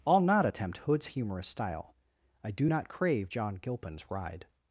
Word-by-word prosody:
I'll 185 +6 +8
not 195 +2 +6
attempt 95 -3 -3
Hood's 150 0 +2
humorous 100 -10 -4
style, - - -4 0.5
I 110 - -6
do 140 +10 +2
not 160 -1 +1
crave 145 - +1
John 105 -1 -3
Gilpin's 95 -6 -8
ride. 95 -4 -7
120 Hz, 165 wpm, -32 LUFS, 95-150 Hz, 0.5 s, I'll